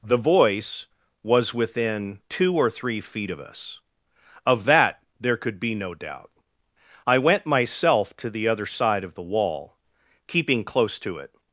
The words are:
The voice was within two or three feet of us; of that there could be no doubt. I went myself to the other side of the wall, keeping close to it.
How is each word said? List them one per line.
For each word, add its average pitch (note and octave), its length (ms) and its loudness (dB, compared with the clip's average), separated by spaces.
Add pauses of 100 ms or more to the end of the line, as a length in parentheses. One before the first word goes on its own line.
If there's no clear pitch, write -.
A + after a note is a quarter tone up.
The A2+ 140 2
voice A#2 680 2 (360)
was A#2 300 2
within A2 640 -4 (100)
two F#3 260 0
or C3+ 140 2
three A2 320 -6
feet G#2 280 -8
of E2 100 -8
us; - 400 -14 (680)
of A2+ 220 2
that C3+ 360 4 (180)
there A#2+ 180 0
could G#2+ 220 -6
be A2+ 160 -4
no F#2+ 200 -6
doubt. D2 360 -14 (720)
I B2+ 140 4
went E3 260 2
myself C3 720 2
to A#2+ 120 -8
the A2 180 -2
other G#2+ 180 0
side G#2 380 0
of F2+ 120 -12
the F#2+ 80 -12
wall, F2 540 -2 (500)
keeping C#3+ 360 0
close A2+ 380 -2
to F#2 160 -6
it. C#2 140 -14 (220)